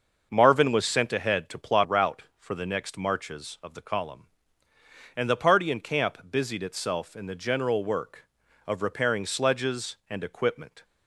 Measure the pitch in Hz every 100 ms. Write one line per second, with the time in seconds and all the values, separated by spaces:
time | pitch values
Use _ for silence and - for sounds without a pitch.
0 | _ _ _ 107 123 139 139 113 - 131
1 | 117 104 104 98 80 - - 110 98 101
2 | 92 - - _ - 90 90 98 - -
3 | 95 95 - 76 73 - 85 80 - 104
4 | 82 64 _ _ _ _ _ _ _ -
5 | - - 123 123 165 190 170 120 - 151
6 | 110 - 92 127 127 110 92 - - 87
7 | 85 113 95 90 104 131 127 110 101 98
8 | - - _ _ _ _ - 101 101 -
9 | 123 110 95 - 131 127 131 123 - -
10 | _ 101 87 - 123 - 65 - _ _